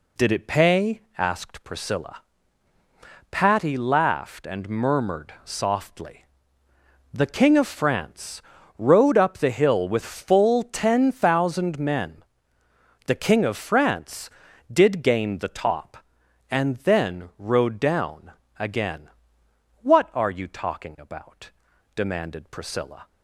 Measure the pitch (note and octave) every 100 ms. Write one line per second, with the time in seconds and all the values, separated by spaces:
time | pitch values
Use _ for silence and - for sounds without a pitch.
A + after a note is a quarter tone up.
0 | _ - A#2 G#2+ - D3+ E3+ F3+ G#3+ A3
1 | _ - F2+ F2+ - - - E2 - G2
2 | D2+ - _ _ _ _ _ _ _ _
3 | - - _ - G3 G#3+ E3 C3 A#2+ C#3+
4 | D#3+ D#2 D2 - D#2 F#2+ G2 G#2+ B2+ C#3+
5 | G#2+ D#2+ D2+ - - - G2+ G2+ - -
6 | D#2+ - _ _ _ _ _ _ _ _
7 | _ - C#3 - C4+ D4 C4 - D3+ A2+
8 | D#2 - - - - - - - A2+ F3+
9 | C#4+ A3+ F#3 - C#3 A#2+ D3 G#2+ F2+ A2
10 | - - - F#3+ G#3+ A#3+ A#3 - A3 A#3+
11 | C4 - F3+ E3 F3 F3 F3+ D3 D3 D3
12 | E2 D#2+ _ _ _ _ _ _ _ _
13 | - B2+ - A3+ C#3+ G#2 - A#3 C#4 F2+
14 | - - - _ - - _ A#2+ G3+ G3
15 | B2+ A#2 G#2+ G2 G2 - - E2 - -
16 | _ _ _ _ _ C3 C#3 B2+ - G#3+
17 | G#2+ F2+ F2 _ G2+ B2 A#2+ G#2+ D3 E3+
18 | E2 D#2 F2 - _ _ G#2+ A2+ G2+ D2
19 | D2 _ _ _ _ _ _ _ B3 D#4+
20 | - C3 G#2+ F#2 F2+ - F2+ D#2 E2 D2+
21 | C#2+ D#2 - _ - _ _ _ _ -
22 | G2 F2+ E2 D#2 - - - - C#2+ C#2
23 | - _